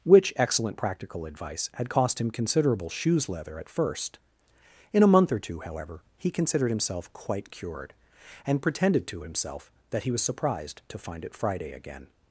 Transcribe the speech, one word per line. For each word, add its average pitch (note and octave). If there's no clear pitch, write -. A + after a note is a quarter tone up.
Which F#3+
excellent A2+
practical F#2+
advice D#2
had B2
cost B2+
him A#2
considerable A2+
shoes E3
leather D#2+
at D#2+
first. -
In G#3
a G#3
month F#3
or A2+
two, E2+
however, D#2+
he F3
considered D#3
himself G2+
quite -
cured, D#2
and C#3
pretended D#3
to E2+
himself D2+
that A2
he C3
was A#2
surprised G2+
to -
find E2+
it -
Friday F2
again. C2+